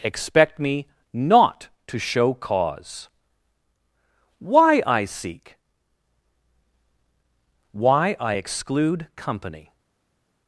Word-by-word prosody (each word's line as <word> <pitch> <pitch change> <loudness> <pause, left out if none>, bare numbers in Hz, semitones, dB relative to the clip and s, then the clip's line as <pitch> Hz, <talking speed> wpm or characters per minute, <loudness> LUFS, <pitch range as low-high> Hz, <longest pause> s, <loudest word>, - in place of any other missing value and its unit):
Expect 155 0 +1
me 140 0 -4 0.3
not 150 - +3 0.2
to - - -8
show 125 +1 0
cause 125 - -6 1.3
why 310 - +5
I 120 -5 +1
seek - - -13 2.2
why 140 - +2
I 110 -3 -3
exclude 150 - -3
company. 80 -7 -10
140 Hz, 75 wpm, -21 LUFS, 120-165 Hz, 2.2 s, why